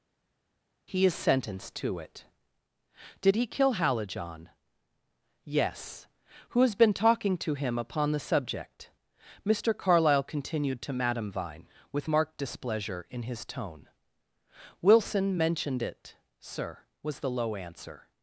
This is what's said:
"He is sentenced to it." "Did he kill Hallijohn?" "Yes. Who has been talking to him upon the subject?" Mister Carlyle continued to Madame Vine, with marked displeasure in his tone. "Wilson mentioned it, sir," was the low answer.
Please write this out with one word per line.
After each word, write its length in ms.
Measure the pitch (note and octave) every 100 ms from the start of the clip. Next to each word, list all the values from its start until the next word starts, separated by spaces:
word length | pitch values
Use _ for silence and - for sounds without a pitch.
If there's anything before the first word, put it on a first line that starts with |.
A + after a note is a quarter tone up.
| _ _ _ _ _ _ _ _ _
"He 160 | F#3
is 80 | F#3
sentenced 640 | - - C3+ B2 F#2+ -
to 240 | - B2+ F2
it." 260 | D#2+ - - _ _ _ _ _ _ - - -
"Did 140 | G3
he 100 | G#3
kill 300 | A#3+ - C4+
Hallijohn?" 760 | F#3+ D#3 A#2+ G#2 G#2 E2+ E2 E2 _ _ _ _ _ _ _ _ _
"Yes. 640 | - C#3+ G2+ - - - - _ _ - -
Who 120 | A#3+
has 140 | B3+
been 200 | G3 A3
talking 420 | - A3 A#3 G3+ F3+
to 160 | -
him 240 | C#3 C3+ A#2+
upon 340 | A#2 D#3 D3
the 80 | D3+
subject?" 720 | - D3+ B2+ F2 - _ - _ _ _ - -
Mister 300 | G3 G#3+ A#3
Carlyle 480 | G#3 - E3+ D#3+ C#3+
continued 580 | C3+ D3 - D#3 C#3+ B2+
to 120 | -
Madame 380 | B2+ B2 A#2+ G#2
Vine, 360 | G2 F2 D#2 D#2+ - _
with 160 | C#3+ D#3+
marked 300 | D#3 D#3 -
displeasure 680 | C#3 - B2 A2 G2+ F2+ -
in 120 | A#2+
his 220 | A#2 A#2+
tone. 440 | - - G2 D2+ - _ _ _ _ _ _ - - _
"Wilson 600 | F3+ A3 - G3+ G3 F#3
mentioned 440 | E3 E3 D3 B2+
it, 340 | G#2+ - - - _ _
sir," 420 | - - G2 E2 _ _
was 180 | D3+ C#3+
the 100 | C#3
low 260 | B2 A#2 G#2
answer. 540 | F2 F2 - D2+ _ _